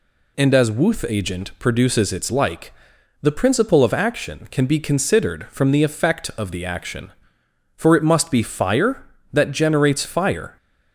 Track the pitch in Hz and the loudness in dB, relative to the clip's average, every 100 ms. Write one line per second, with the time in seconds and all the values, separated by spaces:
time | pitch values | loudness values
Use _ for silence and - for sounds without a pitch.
0 | _ _ _ - 139 131 117 110 190 226 | _ _ _ 0 4 4 4 2 0 0
1 | - 107 98 90 98 - 123 117 127 123 | -2 -2 -2 -6 -8 -4 -2 2 2 2
2 | 98 92 - 123 110 85 - - _ _ | 0 -2 -4 -2 -2 -4 -16 -20 _ _
3 | _ _ 147 - 262 262 220 156 117 127 | _ _ -2 2 0 2 4 4 4 2
4 | 214 233 - 76 95 - 127 151 - 143 | -4 -4 -12 -14 -8 -4 0 -2 0 -2
5 | - 220 90 80 - - 135 143 147 - | 2 0 0 -8 -14 0 2 4 0 0
6 | 165 - - - 98 87 87 87 - - | -2 -2 -8 -8 -8 -6 -6 -8 -8 -12
7 | - _ _ _ _ _ _ _ 160 160 | -14 _ _ _ _ _ _ _ 4 4
8 | 156 165 - 127 110 - 95 113 220 269 | 4 0 0 -2 -2 -4 0 0 0 -4
9 | - _ _ 143 139 139 156 151 147 135 | -14 _ _ -2 -2 0 0 2 2 0
10 | - - 185 82 - _ _ _ _ | -4 -2 -2 -4 -10 _ _ _ _